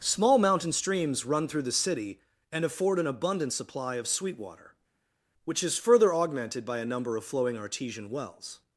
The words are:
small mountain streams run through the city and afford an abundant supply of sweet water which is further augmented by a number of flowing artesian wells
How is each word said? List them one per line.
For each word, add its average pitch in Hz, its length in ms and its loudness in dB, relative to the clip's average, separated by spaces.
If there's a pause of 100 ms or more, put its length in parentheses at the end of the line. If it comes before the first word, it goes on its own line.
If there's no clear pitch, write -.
small 247 360 4
mountain 190 320 4
streams 156 540 -2
run 151 220 0
through 147 140 -2
the 127 100 -4
city 113 480 -2 (320)
and 160 140 0
afford 190 320 0
an 170 80 0
abundant 143 480 -2
supply 127 460 -6
of 117 100 -4
sweet 185 320 -4
water 92 380 -16 (680)
which 160 180 -2
is 170 140 -2
further 220 380 8
augmented 131 500 -2
by 120 140 -4
a 117 80 -4
number 120 320 -2
of 104 80 -8
flowing 123 320 0
artesian 107 520 -8
wells 120 500 -10 (160)